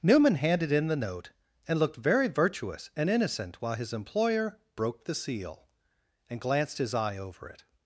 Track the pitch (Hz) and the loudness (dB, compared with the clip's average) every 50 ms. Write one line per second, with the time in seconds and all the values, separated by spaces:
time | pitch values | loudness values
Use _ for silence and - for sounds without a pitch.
0 | - 170 247 302 294 285 196 131 127 160 175 175 165 147 147 147 156 160 160 147 | 6 8 8 8 8 6 4 2 2 2 2 2 2 2 2 2 2 0 -2 -2
1 | 117 98 92 90 - - _ _ _ _ _ _ _ - 165 156 156 147 - - | -2 -4 -6 -10 -12 -16 _ _ _ _ _ _ _ -2 2 2 2 2 0 -2
2 | 113 147 196 262 269 214 139 - 160 196 190 - 120 95 82 - - - _ 151 | 0 2 2 4 2 0 2 2 0 0 0 -4 -8 -8 -8 -10 -14 -12 _ -2
3 | 151 175 214 240 220 - - - 101 90 - - - 117 113 110 120 107 117 110 | 0 0 2 2 0 0 -2 -6 -8 -8 -8 -6 -6 -4 -4 -4 -6 -6 -6 -8
4 | 104 - - 208 226 226 226 220 220 214 - _ _ _ _ - 110 117 120 _ | -8 -4 -2 0 0 2 0 0 -2 -4 -6 _ _ _ _ -2 -2 -2 -2 _
5 | _ - 156 - - - 127 104 92 82 78 _ _ _ _ _ _ _ _ _ | _ -6 -6 -6 -6 -6 -6 -6 -6 -10 -12 _ _ _ _ _ _ _ _ _
6 | _ _ _ _ _ _ 120 117 123 127 135 143 151 143 - - 139 110 120 117 | _ _ _ _ _ _ -10 -6 -2 0 0 0 0 -2 -2 -4 -4 -2 0 -2
7 | 110 107 101 98 98 95 92 - - - - - _ _ _ _ _ | -2 -2 -4 -6 -10 -10 -12 -14 -16 -18 -18 -20 _ _ _ _ _